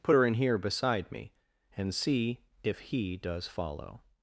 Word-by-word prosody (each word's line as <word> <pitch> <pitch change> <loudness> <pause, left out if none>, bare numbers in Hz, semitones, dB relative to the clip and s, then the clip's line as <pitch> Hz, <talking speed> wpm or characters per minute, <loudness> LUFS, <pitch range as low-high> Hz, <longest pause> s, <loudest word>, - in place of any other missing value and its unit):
Put - - +7
her 130 - +9
in 115 -2 +3
here 125 -1 +3
beside 105 +1 0
me, - - -11 0.4
and 95 -1 -2
see 120 +2 +1 0.2
if 105 -2 -1
he 100 -9 -3
does 90 -1 -5
follow." 80 -5 -8
105 Hz, 170 wpm, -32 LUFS, 90-125 Hz, 0.4 s, her